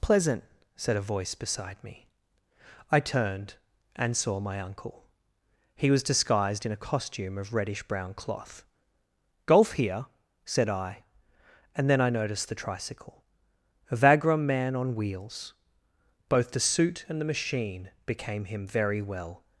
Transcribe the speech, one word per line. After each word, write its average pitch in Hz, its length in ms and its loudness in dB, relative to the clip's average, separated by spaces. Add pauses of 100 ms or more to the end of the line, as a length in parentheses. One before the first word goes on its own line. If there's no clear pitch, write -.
"Pleasant," 165 420 2 (320)
said 110 220 -2
a 101 40 -2
voice 98 340 -4
beside 98 480 -8
me. - 240 -16 (840)
I 151 80 4
turned, 101 560 -2 (400)
and 120 220 -2
saw 98 220 -2
my 98 200 -6
uncle. - 460 -12 (720)
He 139 160 2
was 135 100 6
disguised 104 640 0
in 110 60 -2
a 104 160 -8
costume 98 500 -4
of 98 160 -8
reddish 104 300 -2
brown 95 320 -6
cloth. - 500 -10 (800)
"Golf 202 280 8
here?" 107 340 -2 (360)
said 117 260 2
I, 92 340 -6 (720)
and 139 120 2
then 139 140 6
I 123 80 4
noticed 107 400 -2
the 113 60 -4
tricycle. - 680 -10 (680)
"A 127 40 0
vagrom 147 520 6
man 131 280 0
on 127 200 -2
wheels!" 101 580 -6 (760)
Both 123 220 4
the 135 80 -4
suit 175 480 2
and 156 140 -4
the 151 40 -2
machine 107 680 -4 (160)
became 104 380 -6
him 98 200 -6
very 104 380 0
well. 90 420 -10 (160)